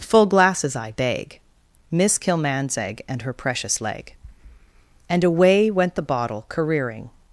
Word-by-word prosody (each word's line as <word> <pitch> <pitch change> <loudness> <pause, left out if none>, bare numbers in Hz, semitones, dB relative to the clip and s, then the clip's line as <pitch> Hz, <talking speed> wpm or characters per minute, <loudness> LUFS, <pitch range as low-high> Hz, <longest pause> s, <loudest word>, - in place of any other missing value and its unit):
Full 220 -1 +6
glasses 185 -7 +3
I 115 -4 -8
beg! 125 -2 -4 0.5
Miss 190 +5 +3
Kilmansegg 135 - -2
and 130 -3 -7
her 130 0 -6
Precious 125 -1 -2
Leg!" - - -8 0.9
And 175 +1 +1
away 185 +5 +5
went 180 -2 0
the 190 - -3
bottle 120 -7 -4
careering! 140 -8 -3
150 Hz, 130 wpm, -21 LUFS, 125-185 Hz, 0.9 s, Full